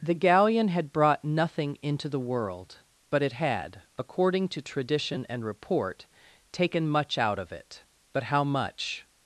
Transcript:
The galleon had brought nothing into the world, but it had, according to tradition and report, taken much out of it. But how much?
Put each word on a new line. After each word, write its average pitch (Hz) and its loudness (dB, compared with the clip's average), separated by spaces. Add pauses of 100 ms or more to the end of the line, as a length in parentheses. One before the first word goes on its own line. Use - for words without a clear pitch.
The 170 0
galleon 202 4
had 170 -2
brought 151 4
nothing 151 -2
into 147 -2
the 139 -2
world, 113 -4 (320)
but 143 2
it 139 0
had, 110 -4 (160)
according 185 0
to - -6
tradition 139 -4
and 120 -6
report, 107 -2 (440)
taken 170 0
much 147 0
out 107 2
of 92 -8
it. - -16 (280)
But 131 -2
how 143 2
much? 139 -4 (200)